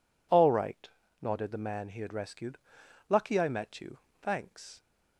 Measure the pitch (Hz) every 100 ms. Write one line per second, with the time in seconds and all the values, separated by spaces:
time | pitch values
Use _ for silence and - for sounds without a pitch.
0 | _ _ _ 175 160 113 101 - - _
1 | _ _ 120 104 104 107 107 104 101 107
2 | 104 107 101 - 117 135 _ - - -
3 | _ 202 - 196 160 113 107 - - -
4 | _ _ - 180 - - - - _ _
5 | _